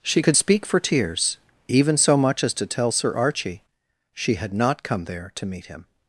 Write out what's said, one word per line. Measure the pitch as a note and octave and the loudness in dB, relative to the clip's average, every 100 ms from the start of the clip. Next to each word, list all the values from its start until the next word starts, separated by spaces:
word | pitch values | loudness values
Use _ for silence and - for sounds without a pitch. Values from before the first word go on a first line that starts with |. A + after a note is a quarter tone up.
She | - - | 0 2
could | E3 | 4
speak | - - G#3 | 2 4 2
for | - F#3 | 2 -2
tears, | - D3 F2 E2+ - - _ _ - | 2 0 0 -2 -4 -6 _ _ 0
even | B2+ C#3+ D3+ | 2 4 2
so | - C#3+ | 4 4
much | C3+ C3+ | 2 0
as | A#2+ | -4
to | - G2 | -2 -6
tell | - A#2+ | -2 -2
Sir | - B2 | 0 -2
Archie | A2+ C3 - F#2+ F2 _ _ _ _ _ | 0 0 -2 -8 -10 _ _ _ _ _
she | - - | -6 -2
had | F#2+ G#2 | -2 -2
not | G2+ A#2+ D3 | 0 0 0
come | - G#2+ | -4 -4
there | E2+ F2 F2 | -4 -10 -10
to | - | -10
meet | G2 F#2 - | -8 -8 -12
him. | D2+ F#2 _ | -16 -18 _